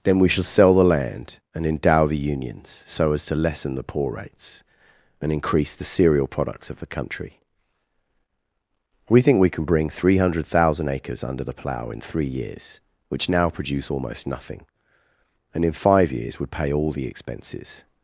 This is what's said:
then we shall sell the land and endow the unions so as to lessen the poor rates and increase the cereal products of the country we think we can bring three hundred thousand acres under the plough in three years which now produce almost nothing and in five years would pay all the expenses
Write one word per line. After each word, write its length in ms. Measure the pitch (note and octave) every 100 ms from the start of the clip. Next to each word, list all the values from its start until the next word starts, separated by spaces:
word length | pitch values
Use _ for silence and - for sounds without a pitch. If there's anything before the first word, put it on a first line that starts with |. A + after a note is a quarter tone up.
then 160 | F#2+ F#2+
we 100 | F#2
shall 140 | -
sell 300 | F2+ - F#2+
the 100 | F#2+
land 560 | F#2 D#2 B1 G1+ B1+ - _
and 120 | E2 E2
endow 400 | D#2 F2 D#2+ D2+
the 120 | D2+
unions 640 | C#2+ C#2+ B1 G1+ - - -
so 240 | - D#2
as 140 | D2+ -
to 100 | D#2
lessen 400 | D#2+ D2+ C#2+ C2
the 80 |
poor 300 | - D2+ C#2
rates 500 | G#2 - _ - - _ _ _ _ _ _
and 120 | D2
increase 440 | D2+ - E2 D2 -
the 80 |
cereal 440 | - - E2+ D2 C2+
products 420 | - B1+ G1+ -
of 100 | -
the 60 | -
country 540 | - B1 - - _ _ _ _ _ _ _ _ _ _ _ _ _ _ _ _ _ _
we 100 | A#2
think 200 | B2+ A2+
we 80 | F#2
can 160 | - D#2
bring 240 | D#2+ D#2
three 280 | - F2+ F#2+
hundred 280 | F#2 E2 D2+
thousand 420 | F2 E2 D#2 D2
acres 360 | C#2 - B1
under 200 | A#1+ C2
the 100 | B1
plough 360 | - - A#1+ A#1
in 100 | A1
three 280 | - E2 C#2
years 520 | B1+ G#1+ G1+ - - _ _ _
which 180 | - -
now 220 | F2+ E2+
produce 420 | - C2+ C#2+ -
almost 360 | C#2 A#1+ - -
nothing 340 | C2 - G#1 - _ _ _ _ _ _ _ _
and 120 | E2 E2
in 80 |
five 400 | D#2 G2+ G2 E2+
years 260 | A#1+ A1+ -
would 120 | C#2+
pay 200 | - C#2+
all 200 | D2 D#2
the 140 | C#2+ C2
expenses 800 | - - A1+ - - - - _ _